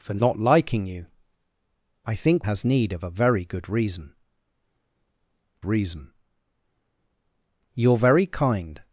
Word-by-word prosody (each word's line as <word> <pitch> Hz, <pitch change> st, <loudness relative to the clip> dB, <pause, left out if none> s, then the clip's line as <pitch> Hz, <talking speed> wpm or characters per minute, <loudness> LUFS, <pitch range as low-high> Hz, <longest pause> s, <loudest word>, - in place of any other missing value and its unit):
"For 105 Hz, -, -8 dB
not 120 Hz, +1 st, +1 dB
liking 120 Hz, -5 st, +3 dB
you? 90 Hz, -2 st, -12 dB, 1.0 s
I 115 Hz, -, -4 dB
think 160 Hz, +7 st, +1 dB
has 105 Hz, -7 st, -3 dB
need 120 Hz, -4 st, +1 dB
of 90 Hz, -1 st, -8 dB
a 90 Hz, -, -8 dB
very 115 Hz, +1 st, +1 dB
good 90 Hz, 0 st, -10 dB
reason 95 Hz, -9 st, -4 dB, 1.5 s
reason." 90 Hz, -8 st, -4 dB, 1.6 s
"You're 120 Hz, 0 st, +3 dB
very 130 Hz, -, +5 dB
kind. 105 Hz, -, -3 dB
105 Hz, 115 wpm, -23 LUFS, 90-125 Hz, 1.6 s, very